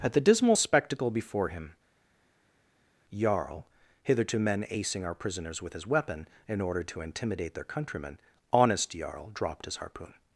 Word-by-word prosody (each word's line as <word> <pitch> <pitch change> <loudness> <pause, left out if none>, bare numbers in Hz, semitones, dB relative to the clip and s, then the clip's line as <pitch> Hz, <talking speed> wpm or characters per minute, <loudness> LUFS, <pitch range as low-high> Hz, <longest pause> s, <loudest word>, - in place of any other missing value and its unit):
At 125 -3 0
the 145 - +6
dismal 225 - +8
spectacle 145 - +4
before 110 -3 -2
him, 80 -2 -12 1.4
Jarl, 105 -4 -1 0.3
hitherto 115 -4 +2
men 105 -1 +1
acing 100 -3 -2
our 85 - -4
prisoners 85 -2 -6
with 85 -1 -10
his - - -10
weapon, 140 - 0 0.2
in 105 -2 -3
order 90 -2 -1
to 85 - -9
intimidate 80 0 -5
their - - -8
countrymen, 75 - -7 0.3
honest 120 -5 +6
Jarl - - -9
dropped - - -5
his - - -5
harpoon. - - -13
105 Hz, 150 wpm, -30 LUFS, 85-125 Hz, 1.4 s, dismal